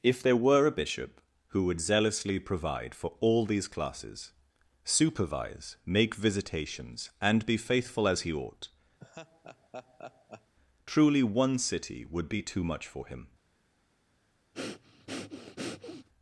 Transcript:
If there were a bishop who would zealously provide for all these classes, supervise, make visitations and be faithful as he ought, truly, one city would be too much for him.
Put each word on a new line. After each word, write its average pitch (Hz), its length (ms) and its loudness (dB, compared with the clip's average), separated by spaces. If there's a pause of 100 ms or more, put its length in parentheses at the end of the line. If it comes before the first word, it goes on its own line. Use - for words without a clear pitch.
If 127 200 4
there 127 140 6
were 139 280 6
a 151 60 4
bishop - 500 -6 (280)
who 95 160 0
would 87 140 0
zealously 101 600 2
provide 76 560 -4
for - 240 -6
all 113 260 4
these 101 220 0
classes, 64 640 -8 (520)
supervise, 80 1000 0
make 107 300 4
visitations 82 960 -4 (100)
and 107 240 4
be 117 120 2
faithful 117 520 0
as 90 140 2
he 85 100 -4
ought, 65 380 -8 (2250)
truly, 147 380 6
one 127 360 2
city - 460 -4
would 82 240 -4
be 104 120 -2
too - 220 -4
much 80 240 -4
for - 200 -12
him. 64 220 -14 (3000)